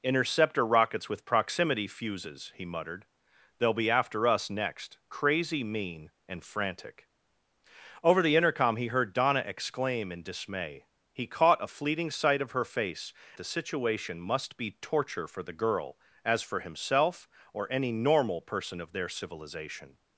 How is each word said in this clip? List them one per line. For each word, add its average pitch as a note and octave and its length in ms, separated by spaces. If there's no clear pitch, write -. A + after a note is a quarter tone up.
"Interceptor C3 600
rockets A2+ 420
with - 180
proximity A#2 640
fuses," F#2 680
he F#2 100
muttered. E2 400
"They'll A#2 120
be A2 200
after A#2 340
us A2+ 240
next, G2+ 480
crazy D#3 540
mean F#2 460
and F2+ 160
frantic!" - 640
Over F3+ 200
the D3+ 120
intercom, D3 420
he A#2+ 100
heard A#2 260
Donna C3+ 320
exclaim A#2 680
in F2 120
dismay. F2 600
He A#2+ 140
caught - 360
a - 40
fleeting D#3 420
sight C#3+ 320
of C3 120
her B2 120
face - 480
the - 80
situation A#2+ 760
must G#2 380
be A2 260
torture C3+ 460
for F2+ 160
the E2+ 80
girl, E2 440
as A2+ 180
for - 160
himself C3+ 680
or G#2 200
any C3 200
normal A2+ 500
person F#2 380
of E2 120
their F#2 160
civilization. D#2 920